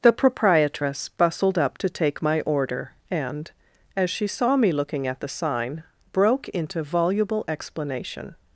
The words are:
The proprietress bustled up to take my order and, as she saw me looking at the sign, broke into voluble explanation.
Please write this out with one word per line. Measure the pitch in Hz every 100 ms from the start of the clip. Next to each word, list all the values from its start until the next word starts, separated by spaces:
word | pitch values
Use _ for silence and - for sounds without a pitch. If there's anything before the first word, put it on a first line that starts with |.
The | 233
proprietress | 226 262 - 208 160 147 - 143 139 -
bustled | - 170 - 190 185
up | 139 -
to | 185
take | - 151 -
my | 156 156
order | - 143 131 127 135 _ _
and, | 170 127 147 160 _ _ _ _
as | - 180
she | -
saw | 202 - 240 269
me | 214
looking | 147 143 143
at | 131 127
the | 139
sign, | - 160 123 120 160 - _ _
broke | 185 208 269 -
into | 185 160 170
voluble | 147 175 170 202 208 214 -
explanation. | 156 - - 147 131 - - - 160 _